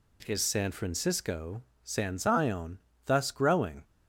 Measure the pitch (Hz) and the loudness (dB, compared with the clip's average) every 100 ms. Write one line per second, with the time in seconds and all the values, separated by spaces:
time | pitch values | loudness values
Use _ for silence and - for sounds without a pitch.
0 | _ _ - 101 - 107 98 - 95 85 | _ _ -4 0 0 2 0 -2 -4 -2
1 | 180 180 - 85 80 107 - _ - - | 0 -2 -2 -4 -6 -8 -12 _ -6 -4
2 | 98 92 - - 143 92 82 95 _ _ | -2 0 2 4 2 0 -6 -10 _ _
3 | - 135 135 - 139 180 95 71 - _ | 2 2 2 2 4 4 2 -4 -18 _